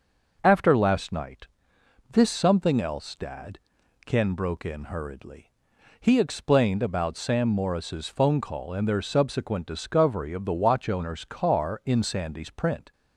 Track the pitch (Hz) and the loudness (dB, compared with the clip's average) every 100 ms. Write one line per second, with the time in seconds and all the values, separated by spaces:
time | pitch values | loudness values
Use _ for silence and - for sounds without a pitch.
0 | _ _ _ _ 185 196 175 127 101 95 | _ _ _ _ 4 6 6 6 4 2
1 | - 87 67 65 - _ _ _ _ _ | -2 -8 -8 -16 -20 _ _ _ _ _
2 | _ 220 233 - 175 196 175 131 82 71 | _ 2 4 4 2 4 4 2 0 -6
3 | - - 71 67 - 101 _ _ _ _ | -10 -12 -10 -10 -14 -16 _ _ _ _
4 | - 120 101 90 90 85 85 73 76 85 | -2 0 2 0 -2 -4 -6 -8 -8 -8
5 | 73 67 - 71 _ _ _ _ _ _ | -8 -12 -16 -20 _ _ _ _ _ _
6 | - 254 180 - - 139 113 95 113 87 | 2 4 2 -4 4 4 6 2 0 0
7 | 82 82 - 120 120 101 95 87 - 85 | -2 -4 -2 0 2 0 0 -4 -6 -10
8 | - - 139 147 - 71 71 92 107 104 | -10 0 2 2 -4 -10 -6 -2 0 0
9 | - 143 139 - - 98 85 101 - 160 | 0 0 0 -4 -4 -6 -4 -10 -2 2
10 | 156 101 73 90 98 87 107 127 - 92 | 2 0 -6 -6 -4 0 2 2 -2 -4
11 | 85 80 - - 175 104 78 110 - 120 | -4 -8 -12 -4 0 0 -2 -6 0 0
12 | 107 98 82 78 78 - 165 104 - _ | 0 -4 -6 -10 -14 -6 -6 -6 -12 _
13 | _ | _